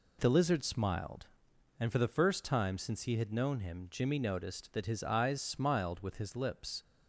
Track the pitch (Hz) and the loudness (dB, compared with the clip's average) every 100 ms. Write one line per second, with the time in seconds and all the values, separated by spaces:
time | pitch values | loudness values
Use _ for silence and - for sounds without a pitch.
0 | _ - 123 143 170 165 - - 104 87 | _ 2 6 6 6 2 0 0 2 0
1 | 92 - - - _ _ _ _ 113 127 | -4 -12 -16 -20 _ _ _ _ 0 2
2 | 117 - 180 185 - 127 95 95 - 107 | 2 4 2 2 0 0 2 -2 -4 -4
3 | - 113 107 110 135 135 90 87 90 - | -2 -2 0 0 0 -2 -4 -6 -10 -2
4 | 131 147 117 92 95 - - 113 110 110 | 0 0 0 -2 -4 -10 -6 -4 -2 -4
5 | - 110 127 139 - - 135 127 90 87 | 0 2 2 0 -4 -2 2 2 0 -2
6 | 95 - 104 120 127 - - - - _ | -6 -6 -8 -4 -4 -4 -8 -10 -12 _